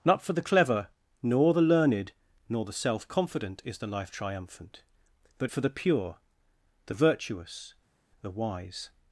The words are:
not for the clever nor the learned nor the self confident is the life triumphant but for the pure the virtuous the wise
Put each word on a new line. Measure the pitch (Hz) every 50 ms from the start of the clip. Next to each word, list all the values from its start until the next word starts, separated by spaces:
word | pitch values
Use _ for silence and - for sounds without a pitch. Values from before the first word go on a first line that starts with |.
| _
not | 160 190 -
for | - - 175
the | 170
clever | 165 - 196 190 170 131 117 104 101 - _ _ _ _ _ _
nor | - 120 120 131 147 165 165
the | 175
learned | 165 160 170 165 160 143 110 101 98 98 _ _ _ _ _ _ _ -
nor | 117 113 107
the | 101 101
self | - - 131 110 107 -
confident | _ - 185 185 175 - 156 107 95 95 - _
is | 120 101
the | - 117
life | 104 101 101 95 -
triumphant | - - 107 98 98 95 92 - - - - 110 - - _ _ _ _ _ _ _ _ _ _ _
but | _ 131 123
for | - 143
the | 127 139
pure | 135 - - 185 160 120 92 87 82 _ _ _ _ _ _ _ _ _ _ _ _ _ _
the | - 104
virtuous | 101 151 160 131 - - - 113 87 85 - - - - - _ _ _ _ _ _ _ _ _ _
the | - 101
wise | 92 104 113 110 95 90 90 92 - - - - _ _ _ _